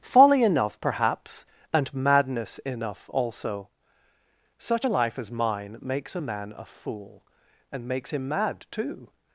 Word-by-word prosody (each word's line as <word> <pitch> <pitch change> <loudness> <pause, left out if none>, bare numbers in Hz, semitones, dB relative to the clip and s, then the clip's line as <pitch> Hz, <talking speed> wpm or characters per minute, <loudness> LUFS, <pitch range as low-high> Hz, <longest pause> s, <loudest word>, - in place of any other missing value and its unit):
"Folly 275 0 +9
enough, 140 - +2
perhaps, - - -1 0.3
and 145 -3 +1
madness 135 -3 +2
enough, 115 -6 -6
also. 110 -5 -3 0.9
Such 235 +3 0
a 265 - +3
life 120 - +1
as 115 -4 -6
mine 110 -2 -2
makes 135 +4 -4
a 180 - -3
man 105 -7 -6
a - - -12
fool, 100 -2 -10 0.5
and 125 -3 -7
makes 130 0 -3
him 135 -3 -3
mad 150 - -1
too. - - -6
130 Hz, 140 wpm, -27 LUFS, 110-145 Hz, 0.9 s, Folly